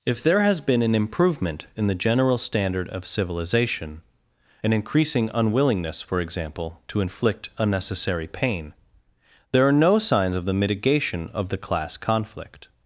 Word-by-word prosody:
If 120 Hz, -1 st, -2 dB
there 180 Hz, +6 st, +5 dB
has 205 Hz, -5 st, +3 dB
been 125 Hz, -4 st, +2 dB
an 115 Hz, -1 st, +2 dB
improvement 110 Hz, -, 0 dB
in 110 Hz, -, -1 dB
the 100 Hz, -, +1 dB
general 120 Hz, +6 st, +2 dB
standard 95 Hz, -6 st, -2 dB
of 95 Hz, -1 st, -8 dB
civilization, 85 Hz, -2 st, -1 dB, 0.6 s
an 110 Hz, +1 st, +2 dB
increasing 120 Hz, +2 st, +1 dB
unwillingness, 110 Hz, -, +2 dB
for 90 Hz, -1 st, -3 dB
example, 85 Hz, -1 st, -6 dB
to 105 Hz, -, -3 dB
inflict 100 Hz, +3 st, -2 dB
unnecessary 95 Hz, -5 st, 0 dB
pain, 85 Hz, -, -4 dB, 0.8 s
there 130 Hz, +1 st, +5 dB
are 140 Hz, -, +5 dB
no 170 Hz, +9 st, +6 dB
signs 95 Hz, -, +2 dB
of 90 Hz, -, -4 dB
the 95 Hz, -, -1 dB
mitigation 100 Hz, -, 0 dB
of 100 Hz, -3 st, -4 dB
the -, -, -3 dB
class -, -, -4 dB
conflict'. 110 Hz, -1 st, -5 dB
105 Hz, 150 wpm, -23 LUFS, 90-125 Hz, 0.8 s, no